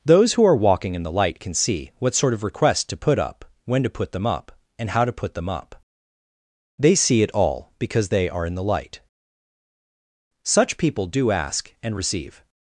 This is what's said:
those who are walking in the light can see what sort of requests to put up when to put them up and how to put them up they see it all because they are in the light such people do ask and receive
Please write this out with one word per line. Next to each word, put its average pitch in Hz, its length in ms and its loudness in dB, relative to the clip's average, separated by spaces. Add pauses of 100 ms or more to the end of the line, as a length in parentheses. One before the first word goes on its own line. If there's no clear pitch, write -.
those 190 300 6
who 233 100 4
are 185 120 6
walking 98 400 2
in 85 80 -6
the 80 80 -6
light 92 280 0
can 92 140 -8
see 82 460 -4
what 127 160 -2
sort 131 180 2
of 104 100 -6
requests 110 420 0
to - 120 -10
put 143 220 0
up - 260 -6 (200)
when 127 180 -2
to 120 60 -2
put - 240 -6
them 98 120 -4
up 98 260 -4 (280)
and 113 100 -6
how 117 160 2
to 120 80 -6
put - 220 -10
them 87 120 -8
up 92 280 -10 (1040)
they 156 160 6
see 117 260 2
it 104 140 2
all 73 420 0
because 110 320 -2
they 95 180 0
are 85 200 -4
in 87 80 -6
the 92 100 -6
light 95 380 -4 (1400)
such - 340 2
people 107 300 0
do 120 240 0
ask 78 500 -4
and 110 140 -6
receive 92 480 -6 (180)